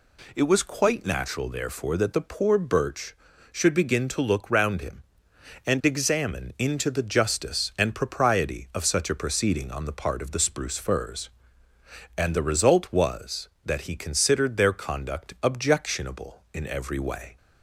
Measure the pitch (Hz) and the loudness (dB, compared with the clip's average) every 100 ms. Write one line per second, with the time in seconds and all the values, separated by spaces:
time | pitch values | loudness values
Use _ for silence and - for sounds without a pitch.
0 | _ - - - 143 196 - - 202 240 | _ -20 -12 -2 4 4 2 2 2 2
1 | 95 71 65 - 64 62 62 - 71 85 | -2 -2 -4 -6 -6 -4 -8 -6 -2 0
2 | 107 160 - - 208 208 156 85 71 - | 2 0 -4 -2 2 2 4 2 2 -4
3 | - - _ _ - - 170 156 143 120 | -14 -16 _ _ -16 2 4 4 2 0
4 | 127 - 123 101 - 113 107 90 71 - | 0 -2 2 0 2 2 2 0 -6 -12
5 | - _ _ _ - - - 131 151 139 | -20 _ _ _ -20 -8 0 2 2 2
6 | 139 156 139 64 62 - 131 147 147 131 | 0 0 -2 -6 -10 -4 -2 0 0 -2
7 | 113 123 110 - - - - - 107 107 | 0 2 2 -2 -4 -4 -6 -2 -2 0
8 | 135 - 127 104 71 60 - 95 - 98 | -6 2 4 4 0 -4 -8 -4 0 0
9 | - 78 73 - 110 76 64 65 76 71 | -2 -4 -2 0 0 0 -2 -6 -6 -4
10 | - 64 67 - - - 64 - - 85 | -4 -4 -6 -2 -2 -2 -6 -4 0 0
11 | 58 58 - _ _ _ _ _ - - | -2 -10 -14 _ _ _ _ _ -20 -20
12 | - - 85 82 76 76 113 180 - 90 | -10 -2 0 2 2 4 6 6 4 2
13 | 76 60 - - - _ - 76 - 76 | 2 0 -10 -10 -10 _ -4 -4 -4 -8
14 | - 76 - 139 135 110 98 98 - 69 | -4 0 2 4 2 4 2 2 -6 -6
15 | 67 73 - - 127 127 127 151 - - | -6 -8 -10 -2 -2 0 2 2 2 -6
16 | 65 65 - - _ - 76 69 65 69 | -6 -8 -14 -16 _ -8 -4 -4 -4 -2
17 | 65 57 - - _ _ | -2 -6 -12 -20 _ _